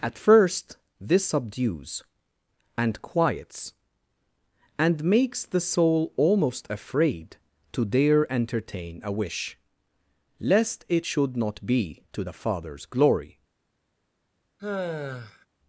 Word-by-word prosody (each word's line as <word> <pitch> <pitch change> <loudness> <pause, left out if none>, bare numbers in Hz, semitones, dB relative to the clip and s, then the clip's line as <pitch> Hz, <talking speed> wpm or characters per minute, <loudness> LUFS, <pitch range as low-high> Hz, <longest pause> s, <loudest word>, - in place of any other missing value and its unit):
At 115 - -5
first 195 -4 +5 0.2
this 190 +4 +2
subdues, 115 - -3 0.7
and 115 -2 -1
quiets, 165 -4 -2 1.0
and 160 0 +2
makes 235 +8 +2
the 180 - -1
soul 165 -2 +2
almost 165 -6 +2
afraid 110 - -2 0.4
to 120 - -1
dare 145 +6 +3
entertain 110 -9 -4
a 105 - -5
wish, 100 -3 -4 0.8
lest 220 +3 +2
it 170 -1 0
should 140 -6 -1
not 110 -3 -4
be 115 - -1
to - - -5
the - - -8
Father's 70 -1 -6
glory. - - +2
140 Hz, 100 wpm, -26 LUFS, 110-170 Hz, 1.0 s, first